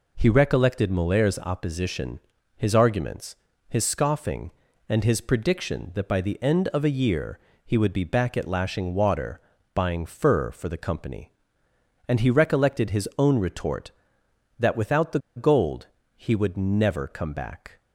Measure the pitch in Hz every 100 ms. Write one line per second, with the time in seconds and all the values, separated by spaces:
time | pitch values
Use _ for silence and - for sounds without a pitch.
0 | _ - 120 117 143 131 127 - 101 92
1 | 85 101 104 - - 90 90 80 90 -
2 | 64 - _ _ _ _ 110 110 117 104
3 | 64 - - - _ _ _ 120 - -
4 | 147 151 - 64 62 _ _ _ - 110
5 | 107 113 - 123 113 180 - 62 57 101
6 | - 98 92 - 131 175 190 147 147 135
7 | 127 80 57 - _ _ - 117 104 90
8 | 87 123 123 - - 90 92 - 90 92
9 | 104 78 60 - _ _ _ - 90 85
10 | 82 - 156 90 60 - 87 80 - 80
11 | - 57 - _ _ _ _ _ _ _
12 | - 120 123 123 156 143 135 - 104 101
13 | 98 - 143 131 87 - 82 58 - _
14 | _ _ _ _ _ - 113 117 104 147
15 | 160 147 _ - 151 147 80 62 - _
16 | _ _ - 107 101 95 95 104 107 85
17 | 67 - 80 71 58 - - - _